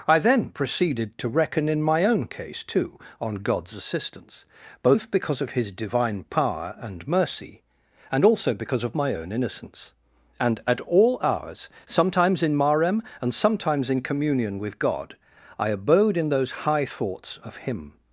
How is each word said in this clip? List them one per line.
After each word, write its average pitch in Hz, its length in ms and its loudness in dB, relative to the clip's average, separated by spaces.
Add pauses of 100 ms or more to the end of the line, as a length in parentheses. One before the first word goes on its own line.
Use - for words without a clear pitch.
I 160 120 6
then 190 300 2
proceeded 127 680 -2
to 120 100 -2
reckon 151 400 0
in 151 120 0
my 156 240 2
own 208 220 2
case - 360 -10
too - 360 -2 (200)
on 110 160 -4
God's 98 380 -4
assistance, - 720 -10 (360)
both 139 300 4
because 156 300 -2
of 131 100 -4
His 110 200 -2
divine 107 540 -2
power 92 540 -2
and 95 280 -10
mercy, 160 540 -2 (500)
and 139 140 4
also 208 280 4
because 110 300 -2
of 117 120 -6
my 143 180 0
own 87 220 -6
innocence; - 580 -6 (480)
and 117 260 2
at 123 140 2
all 226 420 4
hours, 95 460 -4 (180)
sometimes 180 560 2
in 151 140 2
marem 156 480 2 (180)
and 123 140 -2
sometimes 151 540 2
in 131 120 2
communion 135 560 -2
with 101 220 -6
God, 78 380 -4 (420)
I 104 80 0
abode 156 480 4
in 160 140 0
those 135 340 -2
high 151 220 2
thoughts - 540 -8
of - 180 -16
Him. 80 420 -8 (140)